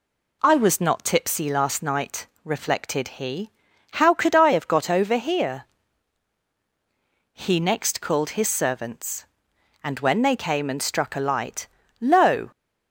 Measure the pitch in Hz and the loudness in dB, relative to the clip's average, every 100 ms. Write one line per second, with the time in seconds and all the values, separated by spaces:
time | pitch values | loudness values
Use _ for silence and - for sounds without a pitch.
0 | _ _ _ _ 285 311 208 - 170 - | _ _ _ _ 2 4 4 2 0 0
1 | - 175 - - 147 143 139 - 151 139 | 0 0 0 -4 -2 0 0 -2 -4 -4
2 | 139 - - _ 156 147 - 139 - 143 | -4 -10 -14 _ -8 -6 -2 -4 -2 -6
3 | 127 - 131 143 220 _ _ _ _ - | -6 -8 -8 -8 -10 _ _ _ _ 2
4 | 320 330 320 320 320 185 - 156 - 180 | 2 4 2 6 6 4 2 0 2 0
5 | 202 233 247 359 165 131 - _ _ _ | 2 -2 -2 -2 -2 -6 -14 _ _ _
6 | _ _ _ _ _ _ _ _ _ _ | _ _ _ _ _ _ _ _ _ _
7 | _ _ _ - - 175 170 226 - - | _ _ _ -10 -2 0 2 0 -4 -6
8 | - 151 151 - 220 - 139 127 117 113 | -2 0 0 -2 -2 0 -2 -2 -8 -10
9 | - - - _ _ _ _ _ 143 135 | -10 -10 -14 _ _ _ _ _ -8 -2
10 | 135 180 269 247 175 147 143 139 - - | 0 2 2 0 -2 -2 -2 -4 -2 -2
11 | 139 143 139 131 123 - - _ _ _ | -2 -2 -2 -2 -4 -12 -16 _ _ _
12 | 240 359 262 120 113 _ _ _ _ | 2 4 4 2 -6 _ _ _ _